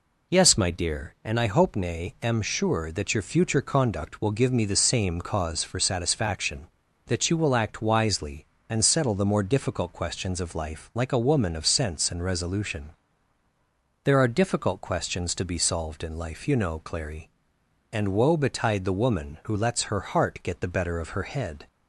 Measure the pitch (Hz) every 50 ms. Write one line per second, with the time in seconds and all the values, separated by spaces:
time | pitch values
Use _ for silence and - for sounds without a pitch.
0 | _ _ _ _ _ _ 165 185 180 - - 117 95 87 85 - 87 82 76 73
1 | 73 - _ _ _ 113 110 117 120 110 95 160 185 185 - 107 90 87 85 80
2 | 87 104 - _ - 117 117 113 101 - - - 104 185 127 82 80 80 80 101
3 | 98 - - 113 - - - 160 180 - - 143 - - - 139 131 117 92 82
4 | - - - - 110 104 104 101 123 127 127 120 110 98 98 - - - - 120
5 | 101 92 85 87 - - - 104 87 82 82 - - - - 92 - - 98 90
6 | 87 - - - 113 107 95 - - - - 71 80 - _ _ _ _ _ _
7 | _ - 123 - - - 170 160 160 143 127 117 110 101 - - 110 110 110 110
8 | 110 110 92 - - 73 71 76 - _ _ _ _ - 113 110 101 - - 165
9 | 151 123 104 95 101 101 104 104 101 95 135 135 - 135 - - 90 87 - -
10 | 90 85 - - - 95 92 90 90 82 - 82 78 78 80 - - - _ 113
11 | 127 - - 120 113 131 160 147 107 85 80 80 80 - - - 135 98 80 -
12 | - - 87 87 87 92 92 85 87 87 95 104 101 - - 73 71 76 - _
13 | _ _ _ _ _ _ _ _ _ _ _ _ _ _ _ _ _ _ _ _
14 | _ 143 139 135 131 120 113 - - - - - - 101 92 - - - 95 85
15 | - - - 92 87 85 - - 98 87 87 80 - - 95 82 80 80 78 -
16 | - 80 80 80 82 82 80 - - - 143 120 101 85 80 80 - - - 82
17 | 80 76 78 80 - _ _ _ _ _ _ _ _ _ _ _ _ _ - 110
18 | 107 98 95 104 123 147 175 160 139 120 - - - 117 107 101 92 98 92 95
19 | 117 131 110 87 76 71 76 - _ - 110 98 110 120 - - - - 107 98
20 | - - - 175 135 90 - - - - 87 - - 90 87 95 90 85 85 85
21 | 82 - - 98 92 - - 143 120 87 76 71 - _ _ _ _